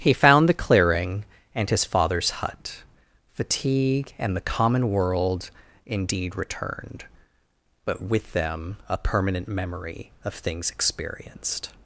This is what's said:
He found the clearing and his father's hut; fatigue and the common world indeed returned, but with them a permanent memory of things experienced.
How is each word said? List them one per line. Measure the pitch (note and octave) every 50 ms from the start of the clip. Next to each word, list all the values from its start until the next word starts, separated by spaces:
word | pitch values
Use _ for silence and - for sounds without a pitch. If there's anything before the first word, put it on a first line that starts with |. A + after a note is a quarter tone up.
He | - D3+ C3
found | - - C#3+ C#3+ D3 D#3+ E3
the | E3+
clearing | - - - B2+ G2+ F2 E2+ E2 E2+ F2+ F2+ F#2+ G#2 G#2+ - - - _ _ _
and | B2 G#2 -
his | A2+ G2+ -
father's | - - F#2 E2 F2 F2+ E2+ - - - -
hut; | - - - - - - - - - - _ _ _ _ _ _ _ _ _
fatigue | - D3 - - - - C3+ C3+ C3+ C3 C3 C3 C#3 C3+ - -
and | - - G#2 F#2
the | F2+
common | - - - - A2+ A#2 B2 B2+ B2+ A2
world | G2 G2 F#2 F2+ F#2 F2+ F2+ F#2 F#2 F2+ - - - - - - _ _ _
indeed | - A#2 G2+ F#2+ F#2+ G#2 F#2 F2+ F2+ -
returned, | F#2 - - - - - - - - - - - - - - - - _ _ _ _ _ _ _ _ _ _ _ _ _
but | - F#2 -
with | F2+ G2 A2+ A2 - - -
them | F2 D#2+ D#2+ E2 D#2+ D#2+ F2 G2 - - -
a | F#2
permanent | - - - - G#2 F#2+ G2 F#2 F2+ -
memory | - G2+ F#2+ F#2 F2+ F2+ F2 F2 E2 - - - - - _ -
of | G#2 -
things | - - - D#2+ E2+ F2 -
experienced. | - - - - - - D#2+ D#2+ - - - - - - - - - - - - - - -